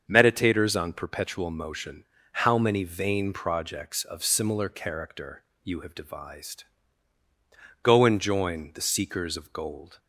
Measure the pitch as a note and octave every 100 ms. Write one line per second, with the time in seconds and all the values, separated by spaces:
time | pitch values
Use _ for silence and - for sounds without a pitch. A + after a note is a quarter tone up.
0 | - A2 A#2+ A#2 A#2+ A2 G#2+ G2+ E2+ -
1 | E2+ - G2 - E2+ D#2+ D#2 D2+ - C#2+
2 | _ _ _ - A#2+ A#2 A2+ G2+ F2 E2+
3 | G2 G2+ G2 F#2+ F2+ E2 D#2+ D2 - -
4 | - F2 - - G#2+ G#2+ G2 - F2+ D#2+
5 | D#2+ - C#2 C#2+ _ _ - E2+ E2 -
6 | D#2 D2+ C#2+ D2 - - - _ _ _
7 | _ _ _ _ _ _ - _ - A#2+
8 | B2 G#2 G2 G2 F2+ E2 D#2 - - -
9 | F#2+ F#2+ E2+ D#2+ D#2 - D#2 D2 E2 -